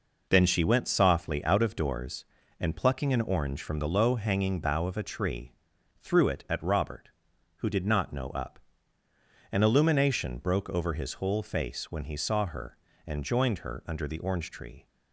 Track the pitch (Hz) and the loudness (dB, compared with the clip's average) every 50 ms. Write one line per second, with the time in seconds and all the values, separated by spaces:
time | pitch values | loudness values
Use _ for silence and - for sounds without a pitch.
0 | _ _ _ _ _ _ - 92 90 87 - - 82 90 117 127 - - - - | _ _ _ _ _ _ 6 6 6 6 4 2 2 2 2 2 0 -2 2 4
1 | 101 92 87 82 - - 78 71 - - 92 104 117 107 - - 80 69 64 58 | 6 6 6 4 2 -2 -4 -2 2 2 2 2 2 0 0 -2 -2 0 0 -2
2 | 62 65 - - - _ _ _ _ _ _ _ 87 82 82 - - 127 135 - | -6 -8 -10 -12 -14 _ _ _ _ _ _ _ -2 -2 -2 2 0 0 2 2
3 | 151 139 131 120 113 - 95 82 71 69 69 71 - - 80 76 71 78 85 98 | 0 0 0 0 0 0 0 0 0 -2 -4 -6 -6 -6 -4 -2 -2 0 2 2
4 | 113 123 127 117 98 107 98 98 98 95 95 87 82 76 73 80 85 90 90 107 | 2 2 0 0 0 0 0 0 0 0 -2 0 0 0 0 0 -2 -2 -4 -6
5 | 101 - - - 110 85 62 58 58 - _ _ _ _ _ _ _ _ _ _ | -8 -8 -6 -4 -4 -4 -4 -6 -8 -12 _ _ _ _ _ _ _ _ _ _
6 | _ - 175 175 139 85 69 - - - 82 85 80 87 101 98 78 - - - | _ 2 4 4 4 4 0 -2 -2 -4 -4 -2 0 2 2 2 0 -2 -6 -14
7 | _ - _ _ _ _ _ _ _ _ _ _ - 104 92 98 90 101 110 101 | _ -20 _ _ _ _ _ _ _ _ _ _ -4 -2 0 0 0 2 0 0
8 | 82 - - 69 64 64 - 69 64 - _ - - _ _ _ _ _ _ _ | 0 -2 -6 -6 -6 -4 -4 -6 -6 -6 _ -20 -20 _ _ _ _ _ _ _
9 | _ _ _ _ _ _ _ _ - - - 98 104 110 113 143 156 165 156 139 | _ _ _ _ _ _ _ _ -14 -4 2 4 4 6 6 6 4 4 4 4
10 | 139 143 131 - - 67 60 60 - 90 90 98 - - 95 87 80 85 76 73 | 2 2 0 -2 -4 -4 -6 -4 0 0 0 0 0 -2 -4 -2 -2 -2 -2 -2
11 | 69 69 - - 98 95 101 107 104 - - 85 69 58 - - - - - 78 | -4 -6 -6 -4 -2 -2 -2 -2 -4 -4 -4 -4 -4 -4 -6 -10 -10 -8 -6 -6
12 | 71 73 76 73 - - 110 107 104 92 73 65 57 60 - _ _ _ _ _ | -6 -6 -6 -6 -4 -2 0 0 -2 -2 -4 -8 -10 -10 -14 _ _ _ _ _
13 | _ 78 78 73 69 - 120 120 131 127 104 - - 60 58 - - - 80 73 | _ -6 -4 -4 -2 0 0 0 2 0 -2 -4 -6 -8 -8 -8 -6 -8 -6 -4
14 | 78 71 78 80 - 92 95 87 78 - - - - 57 60 67 - _ _ _ | -4 -4 -4 -4 -4 -2 -2 -4 -4 -8 -12 -14 -14 -14 -14 -18 -20 _ _ _
15 | _ _ | _ _